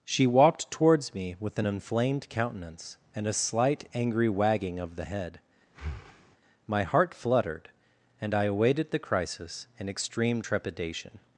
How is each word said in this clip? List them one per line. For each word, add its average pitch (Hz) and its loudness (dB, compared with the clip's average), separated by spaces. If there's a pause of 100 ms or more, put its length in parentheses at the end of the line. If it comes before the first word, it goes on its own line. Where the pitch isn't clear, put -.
She - 2
walked 135 6
towards 160 4
me 92 -6
with 107 -4
an 107 0
inflamed 113 -2
countenance, 101 -6 (160)
and 107 -4
a 107 -2
slight 127 0
angry 117 0
wagging 95 0
of 85 -8
the 85 -8
head; 85 -8 (1300)
my 104 2
heart 165 2
fluttered, 110 -2 (500)
and 104 -2
I 104 2
awaited 117 2
the 151 -2
crisis - -4 (100)
in 98 -8
extreme 117 -2
trepidation. 92 -6 (180)